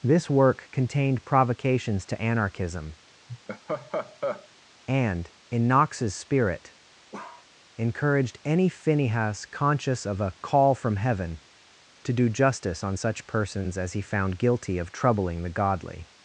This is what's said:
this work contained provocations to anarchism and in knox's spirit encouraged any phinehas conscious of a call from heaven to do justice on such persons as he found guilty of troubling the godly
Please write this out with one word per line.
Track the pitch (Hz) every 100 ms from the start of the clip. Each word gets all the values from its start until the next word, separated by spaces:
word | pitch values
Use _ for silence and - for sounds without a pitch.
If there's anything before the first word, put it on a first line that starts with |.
this | 120 170 -
work | 139 131 123 -
contained | - 127 139 139 131
provocations | - 135 123 120 135 127 - 98 -
to | -
anarchism | 113 117 101 - 90 85 78 78 - - - 120 - - - 147 131 151 120 - - - - - - - -
and | 135 117 87 85 - _
in | 120 120
knox's | 131 151 - 113
spirit | - - 139 107 82 - - - - _ - - - - _ _ -
encouraged | 113 - 147 139 127 -
any | 143 165 185
phinehas | - - 151 131 117 110 104 -
conscious | - 143 147 - 127 101
of | 98
a | 98 -
call | - 143 139 127
from | 120
heaven | 101 120 101 85 82 - _ _ _ _ _
to | -
do | 120 120
justice | 107 135 123 98 85
on | 98
such | 95 113 107 -
persons | 110 101 101 92 92
as | 90
he | 104
found | 95 104 95 90
guilty | 120 123 - 90
of | 87
troubling | - 127 104 92 85
the | 87
godly | 85 98 92 85 85 85 _